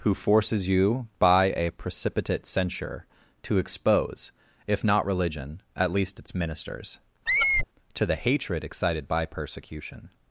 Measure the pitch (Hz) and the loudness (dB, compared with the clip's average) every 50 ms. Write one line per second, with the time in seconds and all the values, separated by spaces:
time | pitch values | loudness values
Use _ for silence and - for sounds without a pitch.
0 | - 110 95 - - 104 104 110 104 - 113 104 92 90 95 92 95 101 117 131 | 2 2 0 2 4 4 4 4 4 2 -2 -2 0 2 2 4 4 2 2 -2
1 | 123 - _ _ 98 90 90 92 95 98 - - 85 85 - - - 90 - - | -6 -10 _ _ 4 6 6 6 4 2 2 0 -2 -2 -4 -6 -8 -6 -6 -2
2 | - 107 - 110 95 - 92 - - - - - 92 90 - - - - - 78 | -4 -2 -2 -2 -2 -2 -2 -2 -2 -2 0 0 0 -2 -4 -6 -8 -8 -8 -10
3 | - _ _ _ _ _ _ _ - - 110 95 90 - - - _ 110 107 87 | -12 _ _ _ _ _ _ _ -4 0 0 0 0 0 -6 -2 _ 2 4 4
4 | 69 67 - - - - _ _ _ _ _ _ _ - 104 - - 104 101 104 | 2 -2 -6 -10 -12 -14 _ _ _ _ _ _ _ -2 -2 0 2 2 2 2
5 | - 95 98 90 90 85 76 76 67 71 78 92 _ _ _ - 92 85 90 101 | 2 0 0 0 0 0 -2 -4 -8 -10 -12 -14 _ _ _ -2 0 2 2 0
6 | 98 - - - - - - 90 85 80 78 - - - - 57 - - - - | 0 0 -4 -10 -12 -6 -4 -2 -2 -2 -4 -6 -8 -8 -10 -8 -10 -12 -12 -12
7 | _ _ _ _ _ 960 1017 1077 1077 1077 1077 1077 1047 _ _ _ _ _ _ - | _ _ _ _ _ -4 0 0 2 2 2 2 0 _ _ _ _ _ _ -2
8 | 110 85 82 - - 120 139 147 - - 90 78 76 78 - - - 87 82 78 | 0 0 0 0 2 0 0 0 0 -2 -4 -4 -4 -4 -4 -2 0 0 0 -2
9 | 69 - 82 80 82 - - - 76 - - - - - - 76 - - - - | -2 -2 -2 -2 -2 -2 -4 -8 -8 -6 -8 -14 -12 -10 -12 -10 -10 -12 -14 -16
10 | 113 92 _ _ _ _ | -18 -18 _ _ _ _